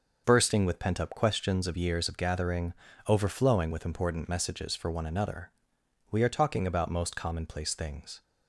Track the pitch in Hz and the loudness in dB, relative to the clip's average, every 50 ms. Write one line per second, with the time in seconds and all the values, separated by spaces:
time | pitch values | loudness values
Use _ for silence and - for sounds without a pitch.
0 | _ _ _ _ _ - 120 120 - - - 104 98 90 85 - - 95 87 - | _ _ _ _ _ 6 8 8 6 4 4 4 4 2 0 0 -2 -2 0 0
1 | 82 - - - - 110 - - - 101 95 92 90 92 82 90 87 87 85 85 | -4 -6 -2 2 2 2 2 2 -2 0 0 0 0 -2 -2 -2 0 0 0 0
2 | 82 - 85 - 87 90 90 90 90 87 87 87 87 87 - - - - - - | -2 -4 -4 -2 -2 -2 0 0 0 -2 0 -2 -2 -4 -6 -10 -20 -20 -20 -8
3 | - - 107 98 101 95 - - 127 135 120 95 82 80 82 78 - 87 80 - | 0 2 2 2 2 -2 0 2 4 4 4 4 2 0 -2 -2 -4 -6 -2 0
4 | 92 85 82 82 76 - 87 85 - - 90 - - - - - - 87 82 82 | -2 -2 0 -2 -4 -4 -2 -2 -2 -4 -4 -8 -6 -8 -8 -4 -4 -4 -2 -2
5 | 80 78 80 98 104 95 82 85 87 - _ _ _ _ _ _ _ _ _ _ | -4 -2 -2 -2 -2 -2 -4 -8 -10 -14 _ _ _ _ _ _ _ _ _ _
6 | _ _ - 110 117 120 - - 151 147 - - 92 92 87 87 85 - 85 85 | _ _ 0 2 2 2 2 2 0 0 0 -2 -2 0 0 0 0 0 -2 -2
7 | 85 - - - - 85 82 80 80 - - 80 76 - - - 82 78 71 71 | -2 -2 -6 -6 -6 -4 -4 -4 -6 -6 -8 -8 -6 -6 -6 -6 -6 -8 -8 -10
8 | - - - - _ _ _ _ _ | -12 -14 -18 -18 _ _ _ _ _